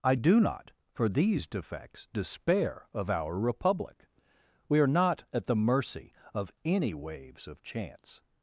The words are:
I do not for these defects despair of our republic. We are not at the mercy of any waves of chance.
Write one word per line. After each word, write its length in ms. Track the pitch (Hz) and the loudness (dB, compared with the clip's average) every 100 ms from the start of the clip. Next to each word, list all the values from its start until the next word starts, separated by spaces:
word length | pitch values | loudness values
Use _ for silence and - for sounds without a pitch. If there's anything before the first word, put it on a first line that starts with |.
I 120 | 131 | 2
do 260 | 131 131 226 | 4 6 6
not 320 | 180 - - _ _ | 4 0 -14 _ _
for 160 | - 110 | -2 0
these 380 | 101 202 196 - | 2 2 0 -2
defects 600 | 101 - 76 65 - - | -8 -6 -12 -12 -20 -8
despair 760 | 107 92 - - 196 160 - - | -6 -6 -6 0 0 0 -6 -10
of 160 | - 95 | -6 -2
our 300 | 87 78 90 | -2 -2 -2
republic. 680 | 117 - 180 90 - - _ _ _ _ _ _ _ | -2 0 0 0 -6 -12 _ _ _ _ _ _ _
We 100 | 151 | 4
are 80 | 139 | 4
not 380 | 156 185 160 - | 4 2 -2 -4
at 140 | 120 - | -6 0
the 80 | |
mercy 580 | 110 107 135 - - 82 _ - | 0 2 2 -2 -10 -14 _ -8
of 200 | 107 98 _ | -6 -6 _
any 280 | 160 196 143 | -2 0 0
waves 540 | 151 156 151 131 120 - | -4 -8 -10 -14 -16 -16
of 160 | 73 | -16
chance. 580 | - 117 87 - - - _ _ | -10 -8 -8 -12 -20 -20 _ _